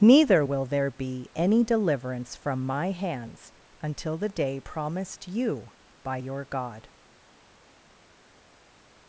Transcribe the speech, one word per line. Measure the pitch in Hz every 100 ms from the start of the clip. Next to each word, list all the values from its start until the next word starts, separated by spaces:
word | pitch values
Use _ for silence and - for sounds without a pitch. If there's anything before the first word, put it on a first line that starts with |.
Neither | 214 285 277 175
will | 139 139
there | 131 143 139
be | - 131 127 123
any | - 180 226
deliverance | 226 226 196 135 127 127 123 -
from | 147 131
my | 131 135 180
hands | 175 190 131 117 - - - - -
until | 151 147 160 160
the | 208
day | 196 135 135
promised | - 160 151 175 185 - 180
you | 202 247 131 107 - - _
by | 131 127
your | 127 135 135
God." | 135 123 117 - - - _ - - - - - - - - - - - - - - _ - _ -